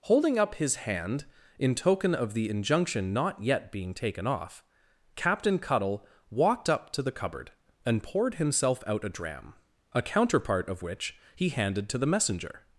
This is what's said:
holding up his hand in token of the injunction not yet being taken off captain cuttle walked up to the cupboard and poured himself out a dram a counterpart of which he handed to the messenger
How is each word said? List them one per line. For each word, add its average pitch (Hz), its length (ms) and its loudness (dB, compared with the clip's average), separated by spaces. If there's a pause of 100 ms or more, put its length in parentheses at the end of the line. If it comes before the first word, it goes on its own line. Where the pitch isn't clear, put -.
holding 269 340 4
up 208 160 2
his 143 220 0
hand 101 480 -4 (340)
in 131 160 4
token 190 400 2
of 110 180 -2
the 110 160 0
injunction 107 640 0
not 135 300 -2
yet 123 280 -2
being 92 220 -6
taken 98 320 -4
off 110 380 -4 (520)
captain 196 440 2
cuttle 101 460 0 (240)
walked 175 400 2
up - 240 0
to 143 100 -4
the 127 80 -2
cupboard 76 400 -8 (340)
and 117 160 2
poured 220 340 0
himself 143 520 0
out 107 160 -2
a 104 60 -4
dram 78 440 -10 (400)
a 131 80 2
counterpart 147 680 2
of 92 140 -6
which - 380 -8 (160)
he 180 140 0
handed 101 400 0
to 127 80 -4
the 131 80 2
messenger - 560 -2 (160)